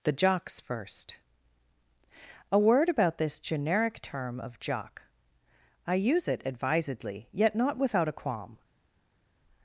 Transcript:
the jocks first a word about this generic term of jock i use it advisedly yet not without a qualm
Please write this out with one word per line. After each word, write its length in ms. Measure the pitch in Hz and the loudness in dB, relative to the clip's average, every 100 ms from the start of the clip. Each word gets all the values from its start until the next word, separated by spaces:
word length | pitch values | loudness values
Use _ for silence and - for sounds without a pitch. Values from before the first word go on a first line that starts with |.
the 80 | - | 0
jocks 480 | 139 190 185 - - | 2 2 2 -2 -8
first 580 | - 117 95 - - - _ _ _ _ _ _ _ _ _ - - - _ | -6 -8 -6 -6 -6 -12 _ _ _ _ _ _ _ _ _ -20 -20 -20 _
a 60 | 202 | 4
word 300 | 208 247 330 | 6 6 4
about 280 | 262 180 - | 4 2 2
this 220 | 156 - | -2 -2
generic 600 | - 151 147 196 226 226 | -2 -2 0 0 -2 -6
term 380 | - 139 127 120 | -10 -8 -6 -8
of 200 | 120 117 | -10 -8
jock 440 | - 120 - - _ _ _ _ _ _ _ _ | -4 -4 -6 -18 _ _ _ _ _ _ _ _
i 80 | - | -2
use 340 | 185 208 339 339 | 0 2 2 0
it 140 | 127 | -2
advisedly 880 | 135 123 131 165 151 127 110 98 - | -4 -4 0 0 0 -6 -8 -10 -12
yet 240 | - 214 | 0 0
not 220 | 220 254 240 | 2 -2 0
without 300 | 262 190 156 | 0 0 -2
a 60 | |
qualm 440 | - 139 110 98 110 _ _ _ _ _ _ _ _ _ _ | -4 -6 -6 -10 -18 _ _ _ _ _ _ _ _ _ _